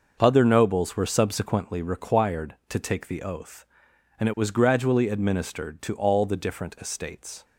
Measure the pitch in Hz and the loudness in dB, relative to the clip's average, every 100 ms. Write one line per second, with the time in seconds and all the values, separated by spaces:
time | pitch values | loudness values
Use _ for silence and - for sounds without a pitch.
0 | _ _ 120 135 120 117 110 92 87 - | _ _ 6 6 6 6 4 2 -2 -4
1 | 90 - 107 - 101 104 - 90 85 92 | -2 0 0 -2 -2 -4 -4 -6 -6 -8
2 | - 113 107 82 76 - _ 110 - 95 | 0 0 0 -4 -8 -14 _ -8 -4 -6
3 | - 90 98 82 - - _ _ _ _ | -6 -10 -8 -10 -14 -20 _ _ _ _
4 | _ _ 110 110 104 101 120 127 131 123 | _ _ -4 -2 -2 2 4 4 2 2
5 | 113 104 101 95 85 - 80 78 - - | 2 0 0 0 -4 -8 -10 -10 -10 -2
6 | 101 101 101 95 95 - 95 - - - | 2 2 0 -2 -4 -8 -12 -10 -12 -10
7 | 78 85 - - _ | -10 -12 -16 -18 _